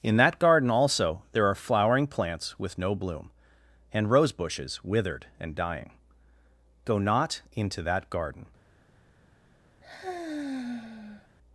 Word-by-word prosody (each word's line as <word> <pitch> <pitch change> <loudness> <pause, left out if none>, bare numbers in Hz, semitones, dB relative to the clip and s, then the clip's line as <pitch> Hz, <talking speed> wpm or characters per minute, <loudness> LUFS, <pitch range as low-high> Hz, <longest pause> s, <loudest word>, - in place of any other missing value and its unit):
In 110 0 +3
that 130 +8 +7
garden, 160 -7 +6
also, 110 - +2
there 110 -2 +3
are 100 0 +3
flowering 115 +9 +3
plants 85 - -5
with - - -8
no 95 +3 -1
bloom, 90 -8 -8 0.6
and 105 -1 0
rose 140 +4 +6
bushes 70 -6 -7
withered 100 0 -2
and 80 -2 -9
dying 85 -5 -5 0.9
Go - - +1
not 105 +11 +1
into 105 -2 -4
that - - -2
garden - - -6
105 Hz, 115 wpm, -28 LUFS, 90-125 Hz, 0.9 s, that